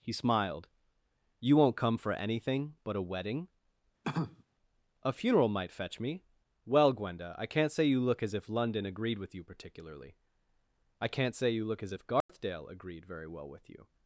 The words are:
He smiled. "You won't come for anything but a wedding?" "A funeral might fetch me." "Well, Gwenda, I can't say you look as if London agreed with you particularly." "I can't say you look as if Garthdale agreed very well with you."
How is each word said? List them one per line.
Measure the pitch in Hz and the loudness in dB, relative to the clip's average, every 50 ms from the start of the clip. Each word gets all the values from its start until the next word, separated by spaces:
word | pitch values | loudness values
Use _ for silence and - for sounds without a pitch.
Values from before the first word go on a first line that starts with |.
He | _ 117 | _ -6
smiled. | 113 - - 120 117 110 101 92 73 78 90 _ _ _ _ _ _ _ _ _ _ _ _ _ _ _ | -6 0 2 2 4 4 2 0 -2 -8 -10 _ _ _ _ _ _ _ _ _ _ _ _ _ _ _
"You | 117 127 143 | 4 6 8
won't | 151 147 131 117 | 8 8 6 6
come | - 127 117 113 113 | 4 2 2 2 2
for | - 107 | 0 -2
anything | 92 - 98 107 113 117 - 131 131 135 143 151 147 _ _ | -2 -2 0 -2 -2 -2 -2 -2 -2 -2 -4 -6 -10 _ _
but | 107 101 | -4 -2
a | 101 92 | -2 -2
wedding?" | 87 95 92 92 104 117 151 180 - _ _ _ _ _ _ _ _ _ _ _ - 143 165 151 - - - _ _ _ _ _ _ _ _ _ _ _ _ _ | -2 -4 -4 -4 -4 -4 -6 -6 -10 _ _ _ _ _ _ _ _ _ _ _ -2 -2 0 -2 -2 -6 -20 _ _ _ _ _ _ _ _ _ _ _ _ _
"A | 131 | -4
funeral | 127 - - 240 254 180 127 110 | -4 0 2 4 6 6 6 4
might | 101 95 92 87 - | 4 0 -2 -2 -6
fetch | - 95 90 - - | -8 -8 -8 -6 -6
me." | 110 131 165 190 _ _ _ _ _ _ _ _ _ | -4 -6 -6 -6 _ _ _ _ _ _ _ _ _
"Well, | 110 127 147 151 139 127 | 4 6 6 8 6 4
Gwenda, | 107 104 90 87 85 87 85 90 | 2 -4 -6 -6 -8 -10 -10 -8
I | - 110 | -8 -8
can't | - - 156 156 151 - | -2 0 0 0 2 2
say | - 160 | 2 4
you | 147 135 127 | 4 4 4
look | 123 123 117 - 117 | 4 2 2 0 0
as | 104 101 | -2 -2
if | 101 - | -4 -4
London | - 107 117 120 117 107 107 98 | -2 -2 0 0 0 0 -2 -4
agreed | 98 92 104 110 117 117 101 | -4 -6 -4 -4 -4 -4 -4
with | 95 - - | -6 -10 -10
you | 92 82 | -14 -14
particularly." | - 90 - - 90 _ - 82 80 78 71 62 67 - _ _ _ _ _ _ _ _ _ _ _ _ _ _ _ _ _ | -14 -16 -16 -16 -16 _ -14 -14 -12 -12 -14 -14 -16 -18 _ _ _ _ _ _ _ _ _ _ _ _ _ _ _ _ _
"I | - 117 | -6 -4
can't | - - 131 123 113 | -2 -2 -2 -2 0
say | - 131 120 | 0 0 2
you | 117 110 110 | 2 2 0
look | 107 110 - | -2 -4 -4
as | 107 95 | -6 -8
if | 95 92 - | -8 -10 -6
Garthdale | - 120 135 - - - - - 98 87 82 73 - | 0 0 0 0 0 -8 -8 -6 -6 -6 -6 -10 -14
agreed | 92 92 90 92 85 80 82 | -14 -14 -12 -12 -12 -12 -12
very | 90 90 80 80 | -12 -10 -10 -10
well | 80 82 80 71 | -10 -10 -10 -12
with | 71 71 73 _ - | -12 -14 -16 _ -20
you." | - - - _ _ _ _ | -20 -20 -20 _ _ _ _